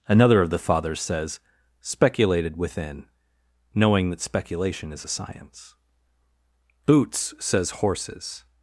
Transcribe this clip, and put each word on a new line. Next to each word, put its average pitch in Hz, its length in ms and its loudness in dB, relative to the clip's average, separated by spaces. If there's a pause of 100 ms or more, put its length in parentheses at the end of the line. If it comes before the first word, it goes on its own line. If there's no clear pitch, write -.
Another 113 340 8
of 87 80 0
the 85 100 -2
Fathers 80 420 -2
says, 80 380 -6 (400)
'Speculated 87 760 0
within 78 480 -8 (680)
knowing 104 360 2
that 87 120 -8
speculation 90 720 -6
is 82 140 -14
a - 40 -16
science.' - 680 -14 (1080)
Boots - 540 2
says 90 320 -2
'Horses. - 760 -6 (180)